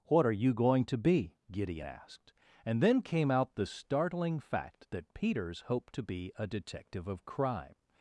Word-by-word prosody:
"What 165 +2 +6
are 115 - +4
you 125 +5 +3
going 125 +2 +5
to 135 - -1
be?" 165 +7 +3 0.2
Gideon 90 -5 -5
asked; - - -14 0.3
and 115 0 +1
then 250 +4 +7
came 160 - +1
out 130 -1 +3
the 100 - 0
startling 165 - -1
fact - - -6
that - - -9
Peters 200 - -2
hoped 125 0 -4
to - - -4
be 90 0 -7
a 110 - -4
detective 95 -1 -8
of 95 -2 -7
crime. 125 - -3
125 Hz, 180 wpm, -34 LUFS, 100-160 Hz, 0.3 s, then